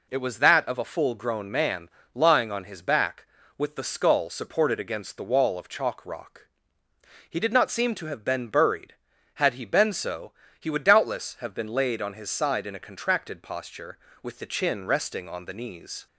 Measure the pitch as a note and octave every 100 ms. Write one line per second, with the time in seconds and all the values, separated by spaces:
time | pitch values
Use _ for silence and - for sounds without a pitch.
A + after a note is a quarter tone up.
0 | _ C3+ B2+ G#2+ D3 E3 - B2 A2+ -
1 | C#3 A2+ A#2 A2 G2+ B2 D3+ F2+ E2+ _
2 | _ B2 D#3+ D3 A2+ G2+ F#2 F#2 G2 D3
3 | F2+ - _ _ _ - D3 - - -
4 | F3 A2+ E2+ - G#2 - D3 G#2+ G2 G#2+
5 | G2 - G2+ C3 B2 F2+ - - C3 -
6 | F2+ E2 - - _ _ _ _ _ _
7 | _ - _ E3+ G#3+ A#3+ G#3 - A#3+ A3
8 | D#3 B2+ G#2+ C3 A#2+ C#3+ D3+ F2 - _
9 | _ _ _ - C#3+ B2+ G#2 E3+ G#3+ F#3
10 | G2+ E2 F#2 _ _ _ D#3 D3 C#3+ G#3+
11 | B2+ G2+ - - A2+ G#2+ G#2+ A#2+ C3 A2+
12 | G#2 G2+ G#2 - D3 A#2 G2+ G2 - F#2+
13 | - - - F2+ - F2 - - E2+ -
14 | _ _ A#2+ - - - F3+ G#2+ F#2+ C#3+
15 | - G2+ F2+ F2+ F2+ F#2+ A#2+ E2+ E2 -
16 | -